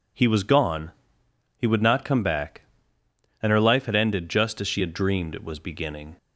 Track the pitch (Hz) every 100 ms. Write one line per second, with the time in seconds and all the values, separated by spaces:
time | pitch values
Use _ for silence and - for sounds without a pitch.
0 | _ - 120 107 95 139 104 80 82 _
1 | _ _ _ _ _ _ 117 110 113 131
2 | - 131 90 76 73 - _ _ _ _
3 | _ _ _ _ 107 107 110 127 - 104
4 | 110 98 85 107 113 - 104 - 87 85
5 | 95 95 82 - 82 76 85 76 80 73
6 | 76 82 _